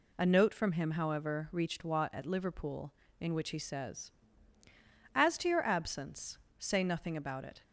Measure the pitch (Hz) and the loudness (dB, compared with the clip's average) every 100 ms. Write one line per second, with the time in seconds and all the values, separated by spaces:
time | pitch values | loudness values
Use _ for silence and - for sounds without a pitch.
0 | _ - 180 185 214 - 208 165 160 160 | _ 0 6 8 8 4 0 2 0 0
1 | 156 151 151 151 156 175 165 - 165 156 | 0 0 -2 -4 -4 -2 -2 -4 -2 0
2 | 156 - 147 185 185 - 147 139 143 _ | 0 -4 -2 -2 -2 -4 -6 -6 -8 _
3 | _ _ 165 160 156 156 - 139 123 - | _ _ -2 -2 -2 -6 -6 -6 -6 -10
4 | - _ _ - - _ - - - - | -14 _ _ -20 -20 _ -20 -20 -20 -20
5 | - 269 311 330 349 349 - 180 160 - | -4 2 2 4 2 2 2 0 -2 -8
6 | 143 151 - - - _ - 196 185 165 | -8 -10 -14 -14 -20 _ -2 0 2 0
7 | 175 160 143 131 135 - _ | -4 -6 -6 -8 -8 -16 _